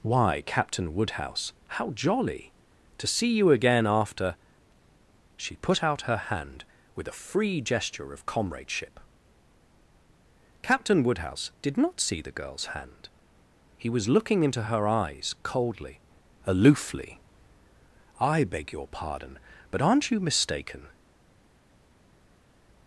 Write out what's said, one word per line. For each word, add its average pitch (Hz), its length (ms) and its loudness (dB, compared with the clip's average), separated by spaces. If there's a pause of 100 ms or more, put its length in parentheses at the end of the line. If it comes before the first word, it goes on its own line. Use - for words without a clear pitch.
"Why, 110 440 2
Captain 87 480 -2
Woodhouse - 580 -4 (140)
how 233 240 -6
jolly! 143 640 -2 (420)
To - 80 -10
see - 260 0
you 208 200 6
again 123 340 6
after" 104 500 0 (1000)
She - 180 -10
put - 280 0
out 147 260 -2
her 117 80 2
hand 71 480 -6 (300)
with 80 140 -8
a - 100 -14
free 196 400 -2
gesture 107 540 -4
of - 120 -18
comradeship. - 760 -6 (1600)
Captain 214 400 4
Woodhouse 85 480 -2 (100)
did 143 160 -2
not 320 220 2
see 82 220 -2
the 71 100 -12
girl's 69 360 -10
hand. - 420 -12 (680)
He - 120 -6
was 117 180 0
looking 190 380 4
into 123 180 0
her 104 240 0
eyes 90 560 -2
coldly, 110 560 -4 (480)
aloofly. 95 720 2 (1000)
"I 147 240 4
beg 82 260 -6
your 69 160 -8
pardon, 69 500 -10 (320)
but - 120 0
aren't 240 300 4
you 220 100 2
mistaken?" 71 680 -2 (2000)